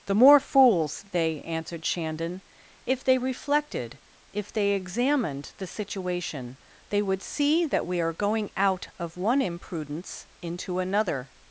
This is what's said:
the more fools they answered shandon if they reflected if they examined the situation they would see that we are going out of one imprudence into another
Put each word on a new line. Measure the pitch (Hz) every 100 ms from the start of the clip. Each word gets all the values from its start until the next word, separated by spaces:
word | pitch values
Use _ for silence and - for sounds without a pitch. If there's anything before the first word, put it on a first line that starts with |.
the | -
more | 202 262 285
fools | - 269 262 180 151 - -
they | 175 165 156
answered | - 165 160 165
shandon | - 180 160 156 165 185 - - - - -
if | 262
they | - 262
reflected | 254 247 - 294 294 147 117 - - - -
if | 208 202
they | 220 202
examined | 196 185 190 262 294 175 139 143 -
the | 185
situation | - 196 196 180 175 - 151 120 127 - - -
they | 208
would | 202 190
see | - - 285 320 320
that | 196
we | 156 180
are | 165
going | 165 202 220 214 -
out | 196 185 - -
of | 170
one | 175 190 277
imprudence | 208 170 - 170 143 151 - - - -
into | 170 175 - 180
another | 185 202 202 139 127 - -